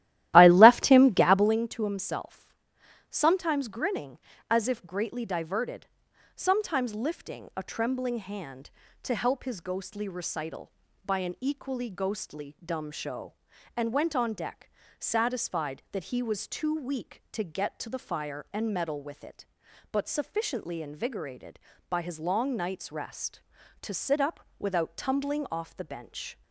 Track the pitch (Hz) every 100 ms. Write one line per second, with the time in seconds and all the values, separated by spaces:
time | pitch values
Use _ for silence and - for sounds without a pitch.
0 | _ _ _ 175 175 175 220 - - 262
1 | 262 180 156 190 208 220 233 - 208 196
2 | - 139 - - _ _ _ _ - -
3 | _ - 302 370 339 285 247 190 330 381
4 | 139 - - - _ 226 214 247 170 185
5 | 233 247 226 175 160 202 220 104 - _
6 | _ _ - - - 403 415 294 247 208
7 | 262 - - - 101 - - - 233 254
8 | 254 240 185 208 143 131 143 _ - _
9 | - 214 262 269 269 190 175 185 185 202
10 | 208 175 170 165 160 151 - _ _ _
11 | - 190 180 - 262 285 - 254 240 180
12 | 190 208 - 151 143 - 165 160 151 147
13 | 147 123 95 _ _ - - - 226 247
14 | 320 269 233 220 156 - - _ - _
15 | - 226 233 240 - 170 147 135 _ 190
16 | - 247 233 214 - - 302 311 254 269
17 | - - _ - 170 170 196 _ 226 247
18 | - 160 151 143 - 208 226 190 165 147
19 | 143 143 - - - _ _ - _ 214
20 | - - 285 415 - 233 - 170 147 151
21 | 233 226 147 127 87 - - - _ 175
22 | 170 156 165 202 269 240 180 196 - 151
23 | 123 - - - _ - - _ - 196
24 | - 285 294 - - _ 202 175 165 -
25 | - 277 285 294 294 165 165 - 165 120
26 | 120 - - - _